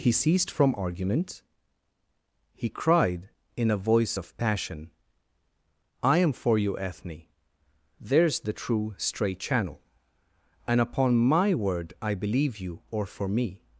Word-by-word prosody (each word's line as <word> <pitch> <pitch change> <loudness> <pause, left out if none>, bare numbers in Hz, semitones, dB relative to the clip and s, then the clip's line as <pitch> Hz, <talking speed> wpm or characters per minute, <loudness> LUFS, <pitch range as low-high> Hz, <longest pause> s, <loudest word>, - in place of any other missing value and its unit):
He 120 - +6
ceased 175 +9 +3
from 140 -4 +3
argument; 95 - -3 1.1
he 115 - -4
cried 100 - +2 0.3
in 115 -2 +1
a 105 -2 -1
voice 115 -2 +3
of 95 -3 -8
passion: 95 -8 -3 1.1
"I 170 - +5
am 175 -4 +4
for 120 -3 +1
you, 100 -2 -1
Ethne! 90 -4 -8 0.7
There's 150 +6 +3
the 105 - -4
true 110 -2 -3
straight 95 -4 -2
channel, - - -2 0.9
and 120 0 +4
upon 125 +1 +2
my 160 - +4
word 90 - -2
I 105 -1 -1
believe 110 +5 -1
you 90 -3 -8
or 105 -2 -2
for 95 0 -6
me. 105 -3 -2
110 Hz, 135 wpm, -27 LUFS, 95-130 Hz, 1.1 s, He